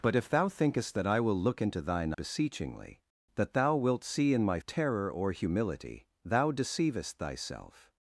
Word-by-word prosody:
But 115 -1 +3
if 120 - +2
thou 155 +6 +4
thinkest 145 - 0
that 100 -2 0
I 105 +3 +4
will 110 -5 +2
look 120 +7 0
into 105 -4 0
thine 85 -1 -2
beseechingly, 150 - -5 0.3
that - - -1
thou 145 +4 +4
wilt 125 -3 +1
see 145 -2 +2
in 115 -4 +3
my 90 -4 +1
terror 115 -12 -1
or 95 +2 -2
humility, - - -3 0.2
thou 140 +7 +3
deceivest 150 +4 -1
thyself." - - -9
120 Hz, 170 wpm, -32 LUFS, 100-145 Hz, 0.3 s, thou